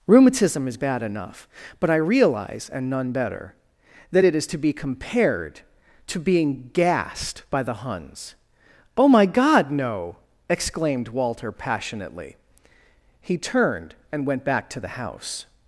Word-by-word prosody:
Rheumatism 215 - +7
is 120 -3 -7
bad 130 -3 -2
enough 105 -4 -9 0.3
but 180 - +1
I 160 - +5
realize, 200 +12 +2
and 130 -1 -5
none 130 -1 -3
better, 125 -4 -5 0.6
that 185 +2 +6
it 180 -3 +6
is 155 - 0
to 170 - -6
be 150 0 +1
compared 145 - -2 0.5
to 190 - -5
being 145 -8 0
gassed 175 0 0
by - - 0
the - - -5
Huns." - - -11 0.6
"Oh, 270 +4 +7
my 220 -6 +9
God, 250 - +4
no!" 120 -12 -4 0.3
exclaimed 155 -8 -1
Walter 120 -1 -4
passionately. - - -7 0.8
He 180 - -3
turned 125 - -1 0.2
and 145 -2 -4
went 135 -2 -2
back - - -1
to - - -9
the - - -9
house. - - -8
150 Hz, 140 wpm, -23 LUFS, 130-185 Hz, 0.8 s, my